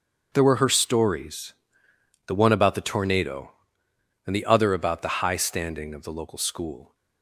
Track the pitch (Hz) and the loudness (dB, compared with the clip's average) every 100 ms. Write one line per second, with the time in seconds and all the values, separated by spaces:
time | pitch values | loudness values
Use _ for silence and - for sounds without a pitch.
0 | _ _ _ 139 135 123 131 - - 120 | _ _ _ 2 4 4 2 2 2 2
1 | 110 78 76 - - _ _ _ _ _ | 2 0 -6 -14 -16 _ _ _ _ _
2 | _ _ - 98 110 107 101 95 - 107 | _ _ -6 2 4 6 2 2 -4 -4
3 | 95 95 73 67 - _ _ _ _ _ | 0 0 -2 -8 -14 _ _ _ _ _
4 | _ _ - 101 107 113 107 92 87 82 | _ _ -6 -4 2 4 4 2 -2 -2
5 | - - 90 90 - 90 82 78 76 73 | -4 -2 -2 -2 -4 -4 -6 -8 -10 -12
6 | 85 80 76 - - - 82 64 - _ | -10 -10 -10 -8 -8 -6 -10 -10 -20 _
7 | _ _ | _ _